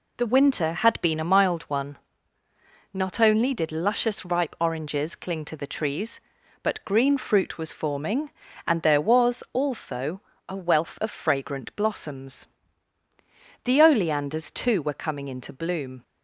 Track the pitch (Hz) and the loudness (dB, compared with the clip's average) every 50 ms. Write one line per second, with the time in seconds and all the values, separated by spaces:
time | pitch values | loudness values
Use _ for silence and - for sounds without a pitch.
0 | _ _ _ - 240 214 233 269 285 285 262 - 175 160 165 165 - 226 220 - | _ _ _ -4 0 4 4 6 6 6 4 2 -2 -2 -2 2 2 2 2 4
1 | - 165 160 156 160 170 190 196 196 185 175 160 - _ 147 139 139 143 143 - | -2 -2 0 0 0 4 4 4 4 4 0 -2 -4 _ -4 -4 -4 -4 -10 -16
2 | _ _ _ _ _ _ _ _ _ _ _ _ _ _ _ _ _ _ - 190 | _ _ _ _ _ _ _ _ _ _ _ _ _ _ _ _ _ _ -4 -4
3 | 190 190 - - 226 214 214 214 233 269 269 220 165 156 156 160 170 196 214 - | -4 -4 2 4 4 4 6 4 2 0 0 -2 -2 -2 -2 0 0 0 0 0
4 | - 226 196 - - 175 175 175 175 - - _ 170 165 160 160 156 151 - 143 | -2 -2 -2 -4 -4 -2 0 0 0 -2 -2 _ -2 -2 0 -2 -6 -4 -2 -2
5 | 147 170 - _ - 185 170 160 151 - 160 143 147 - - - 160 143 139 151 | -2 -2 -6 _ -6 -6 -4 -4 -4 -8 -6 -6 -6 -8 -4 -2 -2 -2 -2 -2
6 | 214 226 - - _ _ _ _ _ _ _ _ _ 170 - - _ - 196 220 | -4 -6 -8 -12 _ _ _ _ _ _ _ _ _ -4 -4 -4 _ 0 2 2
7 | 254 277 285 269 - - 226 196 - - - - 160 - - - - 151 143 139 | 4 4 2 0 0 2 2 2 2 0 -6 -6 -6 -8 -6 -4 -4 -2 -2 -2
8 | 143 165 220 277 311 277 _ _ - - - - - - 170 165 - 160 151 147 | -2 -2 -2 -2 -4 -6 _ _ -20 -20 -20 -10 -2 -2 -2 2 4 4 4 4
9 | 156 196 240 254 240 240 240 - - _ _ 254 285 285 240 - - - 131 123 | 4 4 4 4 4 2 0 -2 -10 _ _ -2 0 0 -2 -4 -6 -6 -6 -4
10 | 131 151 180 196 _ _ _ _ _ - 190 196 175 170 165 151 170 - - - | -4 -4 -4 -6 _ _ _ _ _ -10 -10 -6 0 2 2 2 2 -2 -6 -6
11 | - 214 - - - 160 143 139 - - 139 135 - - _ - 208 220 208 - | -6 -6 -6 -2 0 0 0 0 -2 -6 -6 -6 -6 -10 _ -2 -2 -2 -2 -2
12 | - 156 139 135 135 135 - - - _ _ _ _ _ _ _ _ _ _ _ | -8 -8 -8 -8 -10 -10 -12 -12 -14 _ _ _ _ _ _ _ _ _ _ _
13 | _ _ _ _ _ _ _ _ - - - _ _ 247 254 285 311 330 294 226 | _ _ _ _ _ _ _ _ -20 -20 -20 _ _ 2 6 6 8 8 6 4
14 | 180 160 151 147 143 143 151 160 - - _ - - 247 233 175 139 151 143 - | 2 0 0 -2 -2 -2 -4 -4 -4 -4 _ -2 0 2 0 2 0 -2 -4 -2
15 | - 156 147 143 139 139 127 127 127 - 135 _ 165 170 180 165 139 127 131 127 | -4 -4 -4 -4 -6 -6 -6 -6 -8 -10 -8 _ -4 -4 -4 -4 -6 -8 -10 -14
16 | _ _ _ _ | _ _ _ _